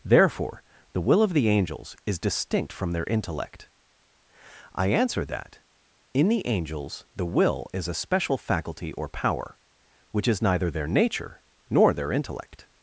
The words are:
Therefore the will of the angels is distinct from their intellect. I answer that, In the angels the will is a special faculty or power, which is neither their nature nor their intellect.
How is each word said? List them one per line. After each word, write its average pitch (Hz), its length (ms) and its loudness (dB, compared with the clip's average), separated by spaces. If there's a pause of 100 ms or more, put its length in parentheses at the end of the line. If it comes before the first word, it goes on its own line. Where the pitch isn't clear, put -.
Therefore 120 600 4 (300)
the 92 80 0
will 139 200 6
of 202 120 2
the 135 140 4
angels 90 480 0 (100)
is 95 140 -2
distinct - 540 -2
from 87 180 -2
their 85 140 -2
intellect. 82 640 -4 (1040)
I 95 120 0
answer 135 380 0
that, - 340 -10 (540)
In 147 140 4
the 226 180 0
angels 78 600 -4 (100)
the 92 100 -2
will 90 460 0
is 90 160 -4
a 85 60 -4
special 180 440 -2
faculty 82 560 -4
or 78 140 -6
power, - 500 -4 (540)
which 104 160 0
is 110 140 0
neither 92 300 2
their 76 160 -4
nature - 540 -2 (280)
nor 131 240 4
their 73 200 -2
intellect. - 560 -6 (140)